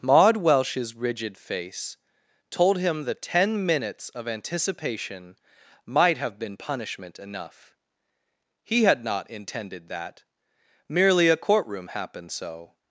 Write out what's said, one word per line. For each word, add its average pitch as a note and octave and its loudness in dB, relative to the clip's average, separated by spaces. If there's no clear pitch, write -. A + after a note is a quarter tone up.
Maud E3+ 6
Welsh's C3 2
rigid A2+ -4
face - -8
told F#3 4
him D#3+ 0
the B2 -2
ten G3 0
minutes C3+ -2
of A#2 -10
anticipation A2 -6
might D#3 2
have A#2 -6
been G#2 -8
punishment G#2 -10
enough. G2 -12
He A#3 0
had D3 4
not G#2 -4
intended G2 -10
that: F2 -8
merely F3 4
a D#3+ 6
courtroom G#2+ 0
happened F2+ -8
so. E2+ -10